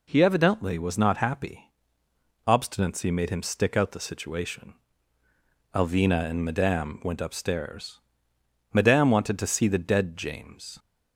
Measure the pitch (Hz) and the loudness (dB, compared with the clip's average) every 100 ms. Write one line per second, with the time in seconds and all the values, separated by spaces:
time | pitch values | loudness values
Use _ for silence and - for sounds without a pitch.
0 | _ 143 190 185 170 214 95 85 87 92 | _ 4 4 4 2 2 -4 -4 -2 2
1 | 107 95 117 143 - - _ _ _ _ | 2 2 -2 -4 -10 -14 _ _ _ _
2 | _ _ _ _ - - - - 92 - | _ _ _ _ 2 2 0 -4 -4 -2
3 | 92 87 87 87 - - 98 107 98 - | -4 -2 -2 -4 -8 -2 0 0 -2 -6
4 | - 85 - 82 90 - - _ _ _ | -12 -12 -8 -8 -8 -10 -18 _ _ _
5 | _ _ _ _ _ _ _ 98 85 92 | _ _ _ _ _ _ _ 0 2 4
6 | 95 85 82 82 82 80 95 85 76 73 | 4 2 0 -4 -4 0 0 0 -4 -8
7 | 90 82 80 - - 87 73 - - - | -8 -6 -8 -6 -6 -6 -6 -14 -18 -20
8 | _ _ _ _ _ _ _ 104 104 139 | _ _ _ _ _ _ _ 4 6 6
9 | 143 107 101 101 101 - 110 95 82 101 | 6 4 2 -4 -4 0 2 0 2 0
10 | 90 82 76 - - - - - _ _ | 0 -6 -10 -10 -16 -20 -20 -20 _ _
11 | _ | _